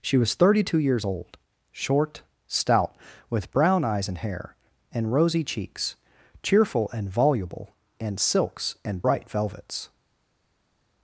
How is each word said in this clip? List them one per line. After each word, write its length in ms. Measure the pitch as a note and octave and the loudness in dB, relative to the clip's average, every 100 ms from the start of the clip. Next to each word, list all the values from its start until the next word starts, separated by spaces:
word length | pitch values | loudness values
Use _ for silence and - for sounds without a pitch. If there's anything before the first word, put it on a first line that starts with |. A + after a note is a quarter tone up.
She 160 | - C3 | 2 2
was 160 | A#2 | 2
thirty 300 | - F#3 G#3+ | 4 4 4
two 160 | G3+ D#3+ | 2 0
years 260 | C#3+ B2 | 0 0
old 340 | G#2 F2+ - - _ _ _ | -2 -6 -10 -20 _ _ _
short, 500 | - - C#3 D3+ - _ _ _ | -12 -2 0 0 -6 _ _ _
stout, 480 | - - A2+ F2 _ - - _ | -6 2 2 2 _ -20 -20 _
with 240 | A2+ - | -4 0
brown 320 | C3 E3 F#3+ | 2 4 2
eyes 240 | A#2 G#2 G2 | 0 -2 -4
and 120 | F#2 | -6
hair, 360 | A2 F#2 - _ _ _ _ | -6 -8 -12 _ _ _ _
and 180 | A#2 A2 | -4 0
rosy 320 | B2+ E3+ E3 | 2 2 0
cheeks, 520 | D3 - F#2+ - - - _ _ _ - | -4 -6 -8 -8 -10 -10 _ _ _ -12
cheerful 480 | - G3+ G#3+ A#2+ G#2 | 2 4 4 0 -2
and 180 | A2+ G2 | -4 -4
voluble, 680 | G2+ C#3 B2+ F2+ - - _ _ _ | 2 2 2 -4 -10 -14 _ _ _
and 200 | A2 G2+ | -6 -4
silks 560 | - G3 C3+ - - - G#2+ | 0 0 0 -4 -10 -8 -8
and 180 | F#2 | -2
bright 300 | B2+ C3 - | 0 -2 -2
velvets. 600 | G#2+ G#2 G2 - - - _ _ _ _ _ _ _ _ _ _ _ | -4 -4 -6 -14 -14 -14 _ _ _ _ _ _ _ _ _ _ _